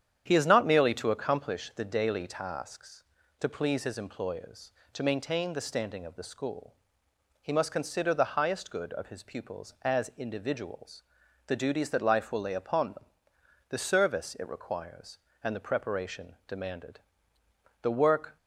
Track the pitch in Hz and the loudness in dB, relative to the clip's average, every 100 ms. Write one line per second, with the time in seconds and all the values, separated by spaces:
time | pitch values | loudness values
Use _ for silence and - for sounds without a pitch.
0 | _ _ - 175 147 214 160 156 131 113 | _ _ 4 4 8 8 8 6 6 4
1 | 117 104 - 143 139 90 - - 101 113 | 2 2 2 0 0 -6 -6 -8 -2 0
2 | 110 98 87 - 95 73 - - - - | 2 0 -4 -8 -6 -6 -10 -16 -20 -20
3 | _ _ _ _ 131 - 147 139 127 110 | _ _ _ _ -6 -2 0 0 -2 -6
4 | 101 - 95 85 - - - _ _ - | -8 -4 -4 -4 -10 -18 -20 _ _ -2
5 | 139 139 139 170 175 151 - 123 107 98 | 0 0 0 -2 -2 -4 -4 -4 -4 -8
6 | 85 87 - - 131 - - _ _ _ | -10 -12 -14 -8 -8 -8 -14 _ _ _
7 | _ _ _ _ - 151 156 160 - - | _ _ _ _ 0 0 2 -2 -4 -2
8 | 170 151 131 - 156 190 - 90 85 - | 0 2 2 2 0 0 -6 -6 -6 -8
9 | - 98 - 127 - 98 - _ 131 131 | -8 -12 -10 -10 -10 -14 -14 _ 0 2
10 | 117 - 123 107 107 135 92 - - - | 0 -8 -6 -4 -2 -4 -6 -10 -16 -20
11 | _ _ _ _ - 127 131 143 147 131 | _ _ _ _ -4 0 2 0 0 2
12 | 110 110 - 113 98 95 - 165 120 - | 4 4 2 -4 -2 -4 0 0 0 -6
13 | - _ _ _ _ _ _ 131 - 190 | -18 _ _ _ _ _ _ -6 2 4
14 | 196 101 - - - - - 87 85 - | 4 2 -4 -8 -8 -10 -6 -6 -6 -16
15 | - - _ _ 113 104 - 123 - 98 | -20 -20 _ _ -6 -6 -2 -2 0 -4
16 | 92 - 87 - - 95 92 87 - - | -4 -10 -14 -20 -12 -8 -6 -8 -14 -20
17 | _ _ _ _ _ _ _ _ 120 120 | _ _ _ _ _ _ _ _ -2 4
18 | 151 156 - - | 6 4 0 -20